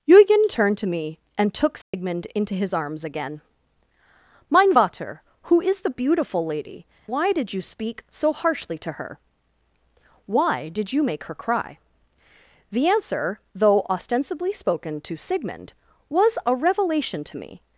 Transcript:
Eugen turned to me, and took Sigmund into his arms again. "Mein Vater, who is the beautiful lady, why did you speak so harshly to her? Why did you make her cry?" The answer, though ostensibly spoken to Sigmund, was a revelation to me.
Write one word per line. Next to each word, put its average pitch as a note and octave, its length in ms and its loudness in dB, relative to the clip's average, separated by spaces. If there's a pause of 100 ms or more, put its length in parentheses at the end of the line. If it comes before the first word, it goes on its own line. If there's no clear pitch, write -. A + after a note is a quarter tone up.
Eugen G#4 420 10
turned G3+ 300 0
to G#3 80 -4
me, D#3+ 320 -4 (180)
and G#3 160 0
took - 240 0
Sigmund F3 560 -6
into G#3 220 -2
his F#3+ 180 -2
arms D#3 300 -4
again. D3+ 380 -8 (1080)
"Mein F#4+ 240 6
Vater, F3 520 2 (200)
who F4 180 4
is F#4+ 200 -2
the - 180 -6
beautiful B3 480 0
lady, D#3 400 -8 (220)
why D#4 220 0
did C#4 220 -2
you F#3+ 80 -4
speak - 460 -8
so - 260 0
harshly C#4 440 -4
to D#3+ 160 -8
her? - 260 -12 (1040)
Why G3 440 0
did G3+ 240 -4
you D4 80 2
make F3+ 220 -2
her D#3+ 100 -10
cry?" - 460 -4 (920)
The B3+ 180 0
answer, G3 520 -2 (140)
though G#3 360 4
ostensibly D4 640 -2
spoken D#3 480 -4
to - 140 -8
Sigmund, C#3 580 -6 (340)
was G#4 380 2
a B3 80 2
revelation D#4 680 0
to - 140 -10
me. G#2+ 260 -14 (140)